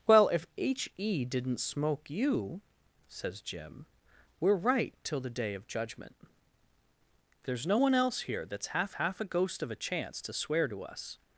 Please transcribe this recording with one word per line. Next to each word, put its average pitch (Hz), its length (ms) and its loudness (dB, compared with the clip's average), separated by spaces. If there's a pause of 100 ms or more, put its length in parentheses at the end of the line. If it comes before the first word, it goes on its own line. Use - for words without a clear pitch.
'Well, 220 220 10
if 165 160 0 (120)
H 262 400 -2
E 185 280 0
didn't 127 340 -2
smoke 147 500 -2
you,' 165 520 -2 (460)
says - 340 -8
Jim, 80 440 -12 (540)
'we're 196 160 4
right 202 480 0
till 143 180 -2
the 123 80 -6
Day 117 240 -2
of 98 140 -8
Judgment. - 480 -6 (1300)
There's 127 240 -4
no 196 100 4
one 262 200 4
else 254 260 2
here 95 240 -4
that's 98 220 -8
half 190 280 -2
half 175 300 -2
a 214 40 -2
ghost 180 380 -2
of 127 80 -4
a 113 60 -6
chance - 460 -6
to - 100 -8
swear 156 360 0
to 98 140 -6
us.' - 360 -12 (200)